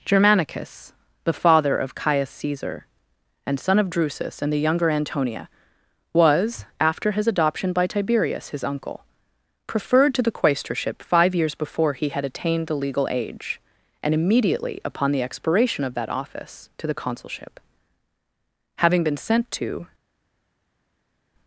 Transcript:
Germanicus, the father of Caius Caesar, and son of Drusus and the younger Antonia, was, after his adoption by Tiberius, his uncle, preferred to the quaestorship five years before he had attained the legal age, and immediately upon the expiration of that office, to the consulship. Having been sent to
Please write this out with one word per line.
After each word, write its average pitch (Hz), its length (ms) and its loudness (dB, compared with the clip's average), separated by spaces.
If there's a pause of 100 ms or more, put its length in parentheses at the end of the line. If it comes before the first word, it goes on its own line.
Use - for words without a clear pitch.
Germanicus, 196 880 2 (320)
the 165 80 0
father 151 440 4
of 139 160 -4
Caius 143 380 -2
Caesar, 135 560 -8 (580)
and 139 140 -2
son 190 180 2
of 202 100 0
Drusus 160 540 -4
and 151 100 -2
the 147 80 0
younger 165 300 0
Antonia, 143 580 -4 (640)
was, 170 540 4 (140)
after 160 320 0
his 208 160 0
adoption 180 440 0
by 180 140 0
Tiberius, 202 640 -2
his 139 140 -6
uncle, - 420 -8 (600)
preferred 262 480 2
to 247 80 0
the 220 80 2
quaestorship - 720 -2
five 180 340 2
years 160 180 0
before 156 400 -2
he 147 160 -2
had 139 160 -4
attained 165 420 -2
the 156 100 -2
legal 139 340 -2
age, - 500 -6 (400)
and 156 140 2
immediately 175 680 2
upon 143 260 0
the 139 100 0
expiration 170 600 0
of 127 120 -4
that 117 140 -4
office, - 680 -10
to - 100 -6
the 147 80 -2
consulship. - 640 -10 (1200)
Having 170 240 4
been 147 140 0
sent 233 340 -2
to 107 380 -6 (1600)